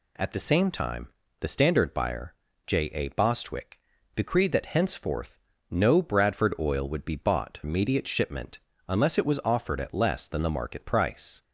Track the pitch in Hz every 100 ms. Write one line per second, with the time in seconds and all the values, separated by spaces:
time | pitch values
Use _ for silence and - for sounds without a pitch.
0 | _ - 98 98 - 156 190 - 64 58
1 | - _ _ _ - - 147 165 80 -
2 | 60 60 - _ _ _ - 90 78 76
3 | 71 - 107 120 - 62 - - _ _
4 | _ - - 180 190 139 - 156 185 -
5 | - 64 - _ _ _ _ 87 107 165
6 | 170 101 101 98 107 - 76 69 69 73
7 | - 76 - 82 55 - 76 87 104 135
8 | - - - 69 60 - _ _ - 95
9 | 147 - 151 143 - 117 - 69 65 90
10 | 110 65 - 76 80 73 60 - - 113
11 | 92 - - - _